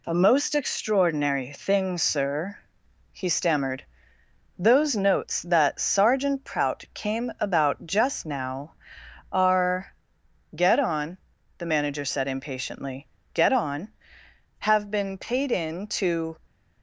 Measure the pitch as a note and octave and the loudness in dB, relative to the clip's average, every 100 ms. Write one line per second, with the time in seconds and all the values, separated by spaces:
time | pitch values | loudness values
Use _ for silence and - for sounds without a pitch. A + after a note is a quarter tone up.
0 | - F3 F#3+ C#4 - D4 - - - G#3 | -2 4 6 4 2 -2 -2 -6 0 2
1 | F3 D#3 C#3+ C#3 B2+ C#3+ - G3 F#3+ F3 | 2 2 0 -2 -4 -8 0 0 0 -2
2 | - D3+ C#3 C#3+ F#3+ G3+ _ _ _ _ | -2 0 -2 -2 -4 -10 _ _ _ _
3 | _ - F#3 - F3 D3+ C3+ C3 - _ | _ -6 -4 0 0 0 -2 -6 -12 _
4 | _ _ _ _ _ - F#3 C4 D4+ A#3 | _ _ _ _ _ 0 4 4 4 2
5 | G3 E3+ - - F3 E3+ C#3+ - - - | 2 2 0 -8 0 2 2 0 -2 2
6 | G#3+ C4+ C#4 C4+ - F#3 C3+ - - - | 2 2 0 -2 -4 -2 0 -2 -10 -8
7 | G#3 A3 B3 - G#3 F3 D3 - E3+ G3 | -4 -4 -4 -4 0 2 2 0 -2 0
8 | C4 - D#3 C#3 C3 C3 D3+ _ - - | 0 -2 -6 -4 -4 -6 -8 _ -20 -20
9 | - - - F#3+ F#3 F#3 F3+ F#3 F#3+ _ | -20 -20 -4 2 4 4 2 -2 -6 _
10 | _ _ _ _ _ D#3 F3 B3+ G#3+ D#3 | _ _ _ _ _ 0 4 4 2 0
11 | D3+ F#3 _ _ _ _ E3+ D#3 D3 C#3+ | -4 -8 _ _ _ _ 0 0 0 -4
12 | C#3+ D3 C3+ C3+ C#3+ C3 - - C3+ C3 | -4 -2 -2 -4 -6 -8 -8 -8 -8 -8
13 | - _ _ - F3 C4 D#3 C#3+ G#3 _ | -14 _ _ 0 2 2 0 -6 -8 _
14 | _ - - _ _ _ - G#3+ G#3 G#3 | _ -20 -20 _ _ _ 2 2 2 -4
15 | G3 F#3+ - B3+ C#4 G3+ D#3+ E3 G#3+ - | -2 -6 -4 -2 0 -2 -2 -6 -6 -2
16 | F#3 E3+ D#3+ D#3+ _ _ _ _ | 0 0 -4 -8 _ _ _ _